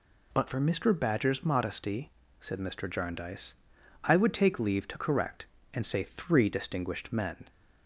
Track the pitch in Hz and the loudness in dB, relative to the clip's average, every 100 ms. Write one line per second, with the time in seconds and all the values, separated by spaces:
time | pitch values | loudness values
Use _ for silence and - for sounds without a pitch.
0 | _ _ _ 131 131 131 147 170 226 170 | _ _ _ 0 0 0 0 2 2 2
1 | 117 107 135 135 165 135 117 - 101 104 | 0 0 0 0 0 0 0 -4 -4 -6
2 | 151 _ _ _ - 98 95 - 92 98 | -6 _ _ _ -8 -6 -6 -6 -6 -4
3 | 87 85 87 98 - - _ - - - | -4 -6 -8 -8 -10 -12 _ -20 -20 -6
4 | - 170 214 - 196 190 107 98 - - | 4 4 4 4 2 4 0 0 -2 -6
5 | - 135 87 - - _ _ 123 113 101 | 0 0 0 -6 -20 _ _ -6 -2 -4
6 | 90 - - 160 101 95 - 92 90 82 | -4 -10 4 6 6 2 -2 -4 -4 -6
7 | - 113 92 82 - _ _ _ | -4 -4 -4 -6 -18 _ _ _